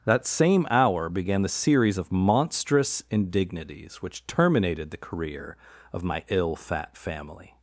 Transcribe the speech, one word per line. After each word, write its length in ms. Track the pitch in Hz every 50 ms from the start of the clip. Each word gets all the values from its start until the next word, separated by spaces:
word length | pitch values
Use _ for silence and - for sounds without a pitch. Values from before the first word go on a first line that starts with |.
| _
That 220 | 113 110 127 -
same 400 | - - - 160 175 196 185 156 -
hour 380 | 117 123 135 113 92 82 80 82
began 340 | 87 98 90 92 98 98 98
the 60 | 95
series 480 | - - - 151 147 131 117 107 95 95
of 120 | 87 -
monstrous 920 | 95 92 95 98 107 127 156 - - - - - 143 143 135 - - - - _
indignities 880 | 110 107 101 92 90 98 95 87 90 82 80 73 73 76 80 80 - -
which 240 | - 90 - - _
terminated 640 | - - - 170 180 165 117 95 87 82 78 80 78
the 80 | -
career 600 | - - - - 82 80 76 73 69 71 76 - _ - - - - - - -
of 100 | - 92
my 200 | 90 78 82 - -
ill 260 | 104 92 87 82 80
fat 420 | - - - 85 76 78 - _
family. 600 | - - 92 80 76 76 76 76 73 - - _ _